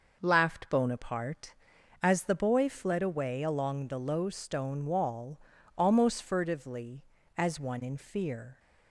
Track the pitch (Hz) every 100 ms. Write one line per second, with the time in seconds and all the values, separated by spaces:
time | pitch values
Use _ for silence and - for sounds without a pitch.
0 | _ _ 180 170 165 - - 139 127 123
1 | - 120 120 160 - _ _ _ _ -
2 | 180 185 - 185 208 247 277 - 190 175
3 | 190 151 131 127 156 147 139 139 135 131
4 | 131 156 185 - - 147 135 143 143 180
5 | 151 117 123 151 - - _ - 180 226
6 | 240 - - 185 170 160 131 123 120 131
7 | - _ _ - 175 151 135 123 123 139
8 | - 208 175 117 117 131 _ _ _